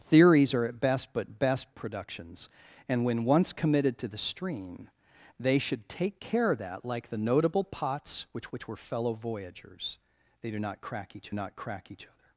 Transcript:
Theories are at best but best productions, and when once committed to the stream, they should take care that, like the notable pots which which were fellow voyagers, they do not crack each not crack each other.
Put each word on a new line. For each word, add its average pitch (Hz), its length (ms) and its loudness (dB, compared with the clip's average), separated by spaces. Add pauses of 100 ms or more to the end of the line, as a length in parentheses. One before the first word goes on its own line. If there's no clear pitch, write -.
Theories 156 500 8
are 120 120 2
at 120 140 -8
best 131 340 0
but 110 260 -6
best 131 320 0
productions, 95 760 -12 (400)
and 123 160 0
when 117 200 0
once 147 280 4
committed 143 480 2
to 117 80 -6
the 107 100 -10
stream, 101 720 -8 (500)
they 131 180 2
should 127 300 -4
take - 320 -6
care 226 360 0
that, 98 280 -10
like 120 240 -6
the 113 100 -8
notable 131 460 2
pots - 680 -6
which - 200 -10
which - 180 -10
were 110 80 -8
fellow 117 380 -4
voyagers, 98 840 -10 (440)
they 117 80 -6
do 107 100 -4
not 104 200 -6
crack - 360 -10
each - 180 -16
not 101 200 -6
crack - 360 -10
each - 140 -18
other. - 180 -20 (140)